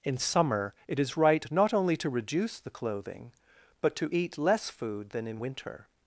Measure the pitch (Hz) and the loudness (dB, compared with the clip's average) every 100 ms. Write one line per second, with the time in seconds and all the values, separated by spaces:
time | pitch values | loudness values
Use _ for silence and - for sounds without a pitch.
0 | 143 127 - 180 156 104 101 _ - 139 | -2 -2 2 4 4 2 -2 _ -4 -2
1 | 139 - 156 156 - 160 214 208 185 156 | 0 4 6 6 2 2 4 4 2 0
2 | 156 123 104 151 220 - - - 117 101 | 0 -2 -2 -2 -2 -6 -14 -6 -4 -4
3 | 98 92 120 _ _ _ _ _ 156 - | -8 -12 -16 _ _ _ _ _ 0 0
4 | 151 175 175 - 156 214 - - 117 104 | -2 0 -2 0 2 2 0 -8 -6 -6
5 | 104 120 113 110 123 135 - - - _ | -6 -6 -6 -6 -6 -6 -10 -12 -18 _